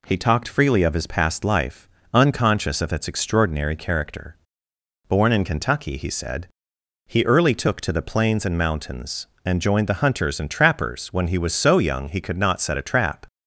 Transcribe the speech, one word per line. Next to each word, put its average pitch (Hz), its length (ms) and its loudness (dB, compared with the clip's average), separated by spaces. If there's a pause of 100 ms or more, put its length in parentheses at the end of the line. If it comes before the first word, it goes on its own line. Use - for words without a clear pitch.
"He 95 100 0
talked 120 300 2
freely 135 360 4
of 80 100 4
his 82 140 -2
past 80 360 0
life, 87 440 -2 (260)
unconscious 117 680 2
of 80 120 -2
its 76 140 -6
extraordinary 78 680 0
character. 78 600 -6 (760)
Born 104 220 4
in 101 140 2
Kentucky, 80 540 -2
he - 120 -8
said, 65 380 -8 (600)
he - 180 2
early 143 300 4
took - 260 -2
to 90 120 -4
the 80 100 0
plains 110 420 0
and 87 120 0
mountains, 78 680 -4 (180)
and 90 180 2
joined 101 240 2
the 95 80 0
hunters 92 440 -2
and 76 100 -6
trappers, 147 600 -2
when 90 180 0
he 90 100 0
was 85 160 -2
so 170 240 4
young 69 300 -2
he 90 120 -4
could 87 160 -6
not 95 240 0
set 71 160 -2
a 67 60 -4
trap. 98 440 -2 (200)